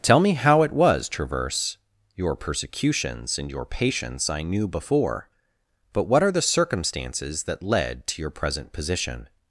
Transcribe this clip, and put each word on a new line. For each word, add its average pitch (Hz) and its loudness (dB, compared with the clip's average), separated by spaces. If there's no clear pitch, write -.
"Tell 120 8
me 196 4
how 151 6
it 151 0
was, 131 4
Traverse. 65 -4
Your 87 -2
persecutions - -4
and 143 -6
your 131 -6
patience - -2
I 76 -2
knew 98 -2
before, 85 0
but 101 2
what 123 4
are 202 2
the 180 0
circumstances 76 -2
that - -6
led 71 -2
to - -8
your 76 -4
present 73 -6
position? 73 -6